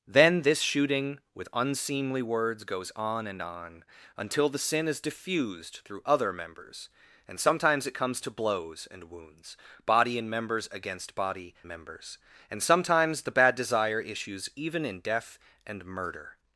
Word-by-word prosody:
Then 170 +2 +8
this 150 0 +4
shooting 140 0 +1
with - - -11
unseemly 135 +1 -1
words 115 -2 -2
goes 95 -4 -6
on 110 0 -4
and 95 -2 -10
on, 85 -1 -11 0.3
until 145 +9 +1
the 145 0 -5
sin 155 +2 +1
is 150 -4 -1
diffused 150 - -5
through 100 -1 -13
other 145 -7 +3
members, 85 -2 -13 0.4
and 90 - -13
sometimes 150 -2 +4
it - - -5
comes 125 -1 -2
to - - -7
blows 105 -8 -4
and 85 -3 -18
wounds, 80 -1 -17 0.3
body 120 +1 +5
and 115 -2 -5
members 115 -1 -3
against 95 -2 -9
body 95 -2 -5
members, 85 -2 -13 0.3
and 105 -1 -8
sometimes 165 - +4
the - - -6
bad 130 0 +7
desire 110 -3 +1
issues 100 -3 -7
even 160 +1 -4
in 95 -7 -7
death 115 +5 -3 0.3
and 100 -3 -11
murder. 90 -1 -9
115 Hz, 155 wpm, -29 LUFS, 95-140 Hz, 0.4 s, Then